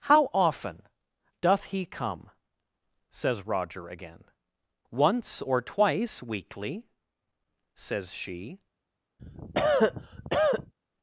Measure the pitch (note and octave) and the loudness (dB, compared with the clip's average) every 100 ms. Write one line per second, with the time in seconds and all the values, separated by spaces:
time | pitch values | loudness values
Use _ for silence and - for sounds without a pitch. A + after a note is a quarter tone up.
0 | - D4+ C#4 G3 F3 - G2 E2 _ _ | 8 6 6 2 2 2 -10 -10 _ _
1 | _ _ _ _ F3 F#3+ - G3 F3+ - | _ _ _ _ 2 2 0 -6 -6 -4
2 | A#2 F2 - _ _ _ _ _ _ _ | -4 -4 -10 _ _ _ _ _ _ _
3 | _ - C#3+ A2+ F#2+ G2 F2 F#2 E2+ F2+ | _ -4 -2 -2 -2 -2 -2 -8 -12 -12
4 | F2 E2 - _ _ _ _ _ _ A#2+ | -14 -16 -20 _ _ _ _ _ _ 2
5 | D3+ A#3+ - - - B2+ - - G3+ D3+ | 2 2 -6 -8 0 0 0 2 2 2
6 | A#3 - A#2+ G#2 - - G#2 F#3+ - _ | -4 -6 -6 -6 -6 -8 -6 -8 -12 _
7 | _ _ _ _ _ _ _ - - A2 | _ _ _ _ _ _ _ -18 -4 -4
8 | F#2 - - F2 G#2 F#3+ _ _ _ _ | -4 -10 -10 -10 -12 -14 _ _ _ _
9 | _ _ - - - - D5+ C#5 - - | _ _ -20 -16 -4 0 4 4 4 0
10 | - - - C#5 D#5 - - _ _ _ | -14 -16 -2 2 2 0 -6 _ _ _